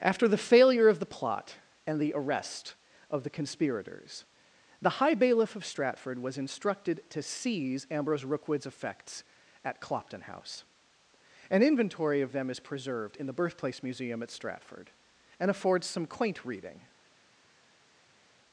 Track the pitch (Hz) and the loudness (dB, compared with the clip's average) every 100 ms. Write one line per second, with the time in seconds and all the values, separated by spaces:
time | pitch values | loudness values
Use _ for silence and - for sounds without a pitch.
0 | 180 190 226 202 - 240 262 240 220 175 | 2 4 4 4 8 10 10 8 6 6
1 | 190 - 123 101 - - _ _ - 156 | -2 -4 -2 -2 -6 -20 _ _ -4 -2
2 | 147 147 139 120 - - - - _ - | 0 -2 0 -2 -2 -12 -14 -20 _ -20
3 | _ 147 143 - 143 - 151 117 - - | _ -4 -4 -6 -6 0 0 0 -6 -14
4 | - - - _ _ _ _ _ 180 - | -16 -18 -18 _ _ _ _ _ -2 2
5 | 285 262 254 233 214 208 - - 135 - | 2 4 4 4 2 -2 -10 -2 -2 -4
6 | 135 123 127 131 135 - 202 196 - 160 | -8 -6 -6 -6 -8 -4 -4 -2 -4 -4
7 | - 156 - - 254 208 131 135 - 151 | -6 -10 -8 -6 -4 -2 -2 -4 -4 -4
8 | 143 147 131 147 - 147 139 - 117 98 | 0 -2 -2 -4 -2 -4 -4 -8 -8 -8
9 | - - - _ _ - 131 - - 127 | -14 -16 -18 _ _ -10 -10 -8 -6 -6
10 | - 101 98 92 - - - _ _ _ | -6 -14 -12 -16 -14 -16 -18 _ _ _
11 | _ _ _ - - 190 277 269 208 - | _ _ _ -20 0 4 6 4 2 0
12 | 156 143 131 135 131 127 - 139 127 120 | 0 2 0 -2 -4 -6 -8 -10 -6 -6
13 | 104 - 135 127 175 - 139 - 127 123 | -6 -8 -8 -2 -2 -2 -6 -4 -8 -6
14 | 123 117 117 - 110 90 - - - _ | -6 -6 -8 -8 -10 -10 -14 -20 -20 _
15 | _ _ _ _ 185 190 196 180 - 190 | _ _ _ _ -2 2 2 2 0 -6
16 | 160 - 226 - 127 101 90 76 - _ | -6 -2 -2 -2 -6 -8 -8 -16 -20 _
17 | _ _ _ _ _ _ _ _ _ _ | _ _ _ _ _ _ _ _ _ _
18 | _ _ _ _ _ | _ _ _ _ _